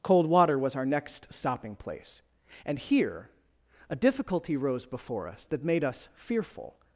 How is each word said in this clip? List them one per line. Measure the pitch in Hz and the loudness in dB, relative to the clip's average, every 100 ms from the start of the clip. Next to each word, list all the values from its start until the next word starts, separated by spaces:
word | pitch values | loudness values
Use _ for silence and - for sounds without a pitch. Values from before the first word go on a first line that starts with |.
Cold | - 185 156 | 6 6 8
Water | 175 175 139 | 6 6 4
was | 131 | 0
our | 131 | 0
next | 131 143 147 - - | 0 0 -2 -12 -12
stopping | - 139 120 110 | -4 -4 -4 -8
place, | 101 - 76 - - _ _ _ - | -10 -10 -10 -12 -20 _ _ _ -12
and | - 147 | -6 -6
here | - 277 131 82 - _ _ _ _ - - | 2 2 2 -4 -16 _ _ _ _ -20 -10
a | |
difficulty | 147 254 269 - 180 - 147 | 2 2 2 -2 -2 0 -2
rose | 139 127 | 0 -2
before | - 127 - 110 85 | -6 -12 -6 -6 -6
us | - | -10
that | - 147 | -6 -4
made | 156 165 | 0 2
us | 143 117 - | 0 -4 -12
fearful. | - - 233 - - - _ _ | -18 -4 -4 -4 -12 -16 _ _